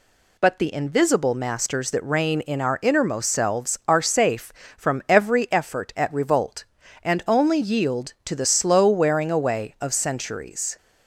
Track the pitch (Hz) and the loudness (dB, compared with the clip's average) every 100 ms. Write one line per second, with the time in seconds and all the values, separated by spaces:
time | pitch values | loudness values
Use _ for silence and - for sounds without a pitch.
0 | _ _ _ _ 185 - 160 - 143 196 | _ _ _ _ 0 2 -4 -2 -2 2
1 | 339 233 139 123 123 117 - 131 127 - | 2 2 0 -2 -4 -4 -4 -4 -2 -4
2 | 131 156 160 156 147 139 131 131 226 302 | 0 0 0 -2 -4 -4 -2 0 0 0
3 | 220 110 - - 110 113 - - - 160 | 0 -2 -4 -2 -2 -2 -6 -6 2 2
4 | - - 202 113 - - - - 156 135 | 2 2 2 0 -10 -20 -20 -4 -2 -2
5 | - 190 208 240 - 185 - 127 95 - | 4 4 4 0 2 -2 -2 -8 -8 -4
6 | 147 143 139 143 101 - - _ - - | -2 -2 0 0 0 -10 -20 _ -20 -8
7 | - 175 - 233 302 320 202 226 151 123 | -4 -2 2 2 2 0 0 -2 0 -2
8 | 123 _ - 139 131 - 180 180 202 196 | -8 _ -10 -4 0 0 4 4 6 4
9 | 151 156 156 165 139 110 107 _ 139 - | 2 2 0 0 0 -2 -6 _ -6 -4
10 | 151 131 - 107 64 - - - _ _ | -4 -6 -6 -10 -10 -8 -8 -10 _ _